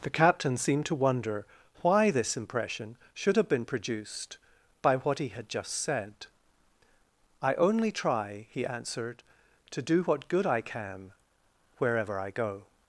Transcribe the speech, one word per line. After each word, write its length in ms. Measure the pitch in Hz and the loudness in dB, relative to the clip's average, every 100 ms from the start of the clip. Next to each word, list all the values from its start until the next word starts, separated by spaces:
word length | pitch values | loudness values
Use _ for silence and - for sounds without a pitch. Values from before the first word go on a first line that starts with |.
The 80 | 139 | -4
Captain 480 | - 165 175 143 123 | 6 6 6 -2 0
seemed 300 | - 143 147 | 2 0 0
to 80 | |
wonder 500 | 147 135 127 110 104 - - _ - | 2 2 2 -2 -6 -8 -20 _ -2
why 300 | 170 202 214 | 4 6 4
this 260 | 139 107 - | 2 0 -4
impression 600 | 107 123 104 - 110 117 - | -4 -4 -4 -8 -10 -14 -20
should 220 | - 202 | -2 2
have 140 | 196 202 | 2 2
been 160 | 135 | 0
produced 720 | 113 123 113 110 104 - - - _ _ _ _ | 0 -4 -4 -6 -6 -12 -14 -16 _ _ _ _
by 160 | 143 131 | 2 4
what 220 | 143 139 | 0 -2
he 100 | 135 | -4
had 200 | 104 107 | -8 -6
just 240 | 113 - - | -6 -6 -6
said. 440 | - 135 101 104 - _ _ _ _ _ _ _ _ _ _ _ | -2 -2 -4 -14 -20 _ _ _ _ _ _ _ _ _ _ _
"I 120 | 135 | -2
only 360 | - 185 226 220 | 4 2 4 0
try," 560 | - 170 117 101 104 110 | 0 0 0 -2 -10 -10
he 160 | 139 | -6
answered, 580 | 123 120 120 - 117 120 _ _ _ _ _ | -6 -6 -8 -8 -8 -10 _ _ _ _ _
"to 120 | - | -8
do 220 | 131 170 | 2 2
what 260 | 170 151 - | 2 -2 0
good 180 | 175 196 | 0 2
I 140 | 117 | 0
can, 520 | - 120 101 95 95 - _ _ _ _ _ _ | -2 -8 -8 -10 -14 -20 _ _ _ _ _ _
wherever 420 | 127 117 104 98 | 0 2 0 -4
I 120 | 98 | -4
go." 340 | 110 110 98 - _ | -2 -4 -4 -14 _